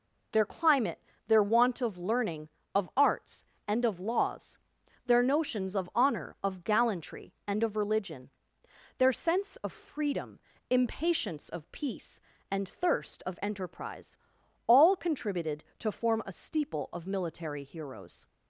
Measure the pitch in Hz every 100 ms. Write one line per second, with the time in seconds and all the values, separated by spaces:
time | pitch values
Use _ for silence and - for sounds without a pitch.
0 | _ _ _ 220 208 - 320 277 202 -
1 | _ _ - 220 202 233 247 240 240 180
2 | 175 240 214 156 156 _ _ 208 180 -
3 | 269 151 - - - _ - 220 233 175
4 | 196 240 139 113 - - _ _ _ _
5 | - 240 247 294 320 214 190 190 180 226
6 | 269 214 131 - 196 190 - 214 240 180
7 | - - - _ - 208 226 208 208 214
8 | 196 135 135 _ _ _ _ - - _
9 | 254 - - 370 392 - 196 - - -
10 | 294 196 123 98 _ _ _ 254 247 -
11 | 339 330 208 151 - 175 - - 285 185
12 | - - _ _ _ 196 196 - 359 156
13 | 147 - - 180 208 202 185 - 120 87
14 | - - _ _ _ _ - 247 330 381
15 | 349 294 214 180 160 151 _ _ 220 -
16 | 233 220 185 - - 311 294 151 - 175
17 | 170 196 175 - 160 147 139 160 147 113
18 | 87 - - _